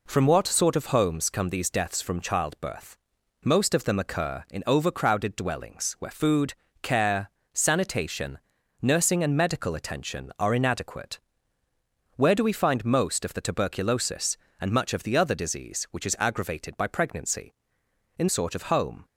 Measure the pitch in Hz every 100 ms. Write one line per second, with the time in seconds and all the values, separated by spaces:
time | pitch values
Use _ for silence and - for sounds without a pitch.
0 | - 139 135 175 - - 170 156 - 123
1 | 92 80 - - 92 92 87 98 85 -
2 | - 90 - 92 76 - 71 - - -
3 | _ _ _ _ 123 175 208 160 - 98
4 | - - 76 67 - 95 120 143 165 -
5 | 127 104 104 - 90 71 57 - - -
6 | - - 151 151 143 - _ _ - 120
7 | 104 98 98 _ _ - - 165 185 107
8 | 78 - 69 67 _ _ _ _ 120 160
9 | - 175 156 143 170 160 90 78 - 73
10 | - 71 65 - 101 120 127 123 - -
11 | - - _ _ _ _ _ _ _ _
12 | _ - 143 165 220 190 - 127 117 131
13 | 90 - 90 - - 95 95 - 98 123
14 | - - - - _ _ 95 120 - 95
15 | 107 131 175 92 82 71 60 - - 90
16 | 101 - 113 113 90 80 - - 104 -
17 | 165 - - - - _ _ _ _ _
18 | _ - 180 - 85 - - 160 76 52
19 | -